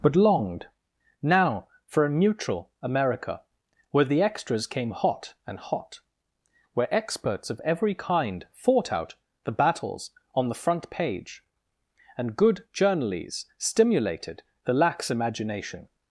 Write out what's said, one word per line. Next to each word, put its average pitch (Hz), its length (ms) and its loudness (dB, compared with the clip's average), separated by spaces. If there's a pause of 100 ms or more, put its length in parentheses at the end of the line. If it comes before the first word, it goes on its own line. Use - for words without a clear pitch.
But 147 140 4
longed 156 520 4 (540)
now 156 460 2 (180)
for 151 200 2
a 147 40 0
neutral 151 640 0 (100)
America, 127 600 -2 (500)
where 143 140 4
the 143 160 2
extras 143 440 -2
came 120 260 -4
hot - 440 -2 (100)
and 101 140 -10
hot, - 400 -6 (760)
where 120 200 0
experts - 560 -4
of - 140 -6
every 170 300 0
kind 135 600 -2
fought - 380 2
out 82 240 -4 (280)
the - 80 -4
battles 113 600 -2 (220)
on 131 160 0
the 113 60 -4
front - 340 -2
page, 107 540 -6 (760)
and 120 180 -4
good 208 280 4 (100)
journalese 135 720 0 (120)
stimulated 135 840 2 (240)
the 127 80 2
lax 156 380 2
imagination. 110 760 -4 (240)